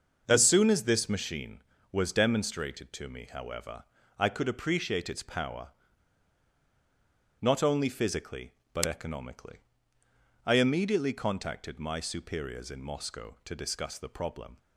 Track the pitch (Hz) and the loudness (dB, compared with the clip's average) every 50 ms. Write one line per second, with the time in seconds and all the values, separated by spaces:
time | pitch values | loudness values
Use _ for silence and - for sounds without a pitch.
0 | _ _ _ _ _ - 120 123 - - 170 190 214 220 214 170 117 117 117 110 | _ _ _ _ _ 6 6 8 8 8 8 8 8 8 6 4 4 2 2 2
1 | - - 104 92 - - 85 73 64 57 52 53 _ _ _ _ _ _ - 98 | 2 0 -2 -2 -2 -4 -6 -6 -8 -10 -14 -20 _ _ _ _ _ _ 0 0
2 | 92 90 - 107 107 117 117 107 95 - - 87 76 69 67 - - - - - | 0 2 4 4 4 6 4 2 0 -2 -4 -6 -6 -6 -8 -12 -16 -16 -14 -12
3 | 73 67 62 64 60 - - 65 62 62 60 60 - 57 58 58 - _ _ _ | -12 -12 -12 -14 -14 -12 -12 -10 -10 -8 -10 -10 -10 -12 -14 -14 -16 _ _ _
4 | _ _ _ - 101 107 - - 139 127 110 - - 131 175 175 - - 110 90 | _ _ _ 0 0 0 0 0 -2 -2 -2 -4 -4 -2 -2 -2 -2 -2 -2 -2
5 | 82 - - - - - - 87 78 65 58 62 62 - _ _ _ _ _ _ | -2 -4 -10 -10 -12 -8 -6 -6 -6 -6 -8 -10 -12 -14 _ _ _ _ _ _
6 | _ _ _ _ _ _ _ _ _ _ _ _ _ _ _ _ _ _ _ _ | _ _ _ _ _ _ _ _ _ _ _ _ _ _ _ _ _ _ _ _
7 | _ _ _ _ _ _ _ _ 107 120 139 - 156 147 143 143 139 135 - - | _ _ _ _ _ _ _ _ 2 2 4 6 4 4 4 4 0 -2 0 0
8 | 120 98 85 80 - - - 65 64 - _ _ _ _ _ 85 82 82 80 - | -2 0 0 -4 -6 -6 -12 -12 -12 -14 _ _ _ _ _ 0 0 0 0 -6
9 | - 82 78 69 62 62 - - - - - - _ _ _ _ _ _ _ _ | -8 -8 -8 -8 -8 -12 -16 -16 -18 -18 -18 -20 _ _ _ _ _ _ _ _
10 | _ _ _ _ _ _ _ _ _ - 120 127 123 127 143 170 202 202 214 175 | _ _ _ _ _ _ _ _ _ 4 4 6 6 4 4 2 0 2 0 0
11 | 139 139 - - - 107 98 90 - 87 62 - - 78 69 65 76 78 80 85 | 0 0 -2 0 -2 -2 -2 0 -4 -6 -8 -6 -10 -12 -10 -6 -4 -4 -4 -4
12 | - - - 85 - - - 80 71 65 62 62 64 67 69 65 65 73 73 71 | -4 -4 -6 -8 -6 -4 -4 -4 -4 -6 -8 -10 -10 -10 -12 -10 -8 -8 -8 -8
13 | - - - - 57 55 58 _ _ - 85 76 71 69 - - 78 73 - - | -8 -10 -10 -10 -14 -14 -16 _ _ -12 -10 -8 -6 -8 -6 -6 -6 -8 -8 -12
14 | - 71 _ - 87 82 - 69 57 - - _ _ _ _ | -12 -12 _ -6 -6 -6 -6 -8 -14 -14 -16 _ _ _ _